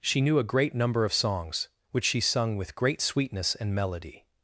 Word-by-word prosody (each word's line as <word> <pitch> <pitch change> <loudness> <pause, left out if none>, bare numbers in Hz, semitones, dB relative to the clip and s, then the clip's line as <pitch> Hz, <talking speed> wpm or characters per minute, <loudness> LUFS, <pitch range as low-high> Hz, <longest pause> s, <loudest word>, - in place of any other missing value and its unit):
She 140 - +2
knew 145 +2 +4
a - - +1
great 130 +6 +1
number 120 -2 +1
of 105 - -2
songs, 90 -8 0 0.2
which - - 0
she 120 - +2
sung 115 -2 +2
with 95 -4 -7
great 130 +4 0
sweetness 110 -11 0
and 105 -3 -5
melody. 90 -5 -5
115 Hz, 205 wpm, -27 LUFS, 95-130 Hz, 0.2 s, knew